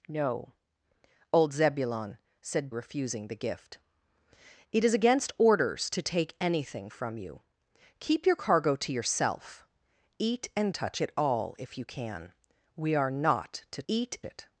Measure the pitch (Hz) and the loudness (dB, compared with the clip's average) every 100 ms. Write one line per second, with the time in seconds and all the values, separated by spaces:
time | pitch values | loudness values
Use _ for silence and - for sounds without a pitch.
0 | - 151 139 117 - _ _ _ _ _ | -6 -2 0 -2 -8 _ _ _ _ _
1 | _ _ _ 165 156 139 156 143 123 113 | _ _ _ 6 6 4 2 4 -2 -2
2 | 104 117 _ _ - 160 139 117 - 147 | -6 -12 _ _ -4 -4 -4 -8 -6 -6
3 | 131 117 104 110 117 - _ - _ _ | -4 -6 -8 -6 -6 -6 _ -20 _ _
4 | _ _ _ _ - - _ 220 226 220 | _ _ _ _ -20 -20 _ 2 2 4
5 | 233 269 - - 226 196 123 71 - - | 4 4 0 4 4 6 2 -2 -6 -4
6 | - 175 160 _ 180 170 135 117 98 - | -2 -2 -2 _ 0 0 -4 -10 -12 -8
7 | 120 113 90 69 _ _ _ _ _ _ | -8 -6 -10 -14 _ _ _ _ _ _
8 | - 320 370 359 - 170 151 139 - 127 | -2 2 2 0 4 4 4 0 -2 -4
9 | 107 - 131 - - - _ _ _ _ | -2 0 0 -2 -10 -20 _ _ _ _
10 | _ _ 220 240 - - 208 - - - | _ _ -4 -4 -6 -2 -2 -2 -6 -2
11 | 156 - 147 117 95 - - - 120 - | -4 0 0 0 -2 -8 -12 -10 -10 -8
12 | 113 92 87 _ _ _ _ - 156 151 | -8 -8 -12 _ _ _ _ -6 0 2
13 | 135 135 156 117 - - _ - - 220 | 2 2 2 2 -2 -16 _ -12 -4 -4
14 | 247 - - - - _ | -4 -8 -12 -14 -20 _